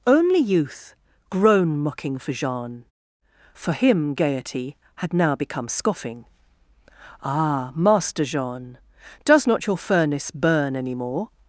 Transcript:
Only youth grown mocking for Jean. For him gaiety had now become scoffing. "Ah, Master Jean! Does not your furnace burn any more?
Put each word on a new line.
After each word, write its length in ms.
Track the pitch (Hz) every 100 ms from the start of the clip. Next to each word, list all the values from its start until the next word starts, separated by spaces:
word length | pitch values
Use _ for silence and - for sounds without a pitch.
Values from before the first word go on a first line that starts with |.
| -
Only 320 | 294 349 370
youth 560 | 226 180 143 - - _ _ _ _
grown 500 | 185 214 202 175 147
mocking 380 | 147 - 147 131
for 140 | -
Jean. 540 | 127 139 127 120 120 - _ _ _ _ _ _
For 200 | - -
him 400 | 160 262 190 147
gaiety 640 | 135 151 135 - 127 127 - _ -
had 160 | 180
now 220 | 175 165 135
become 320 | 151 139 117
scoffing. 580 | - - - 123 117 - _ _ _ _ _ _ _ - -
"Ah, 520 | 139 143 156 143 127 139
Master 480 | 185 208 - -
Jean! 540 | 139 147 127 123 123 123 _ _ - - -
Does 200 | 302 -
not 220 | 226 -
your 100 | 180
furnace 540 | - 185 156 143 -
burn 440 | 147 165 156 143 131
any 200 | 127 127
more? 340 | 123 139 220 _